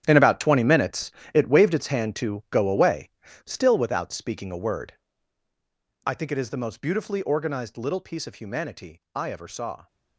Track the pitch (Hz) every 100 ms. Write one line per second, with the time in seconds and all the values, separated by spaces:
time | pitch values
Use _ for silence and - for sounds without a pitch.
0 | - 151 131 101 151 139 117 156 92 -
1 | - - - 156 139 147 202 156 - 131
2 | 110 104 113 104 _ 120 98 101 170 76
3 | - _ _ - - - 254 208 113 95
4 | 85 - - 104 95 90 107 82 60 _
5 | _ _ _ _ _ _ _ _ _ _
6 | - 131 151 135 120 127 117 104 143 196
7 | - 202 156 151 151 139 117 - 123 185
8 | - 160 - - 104 123 156 - 85 80
9 | _ 139 160 90 87 - 117 78 87 _
10 | _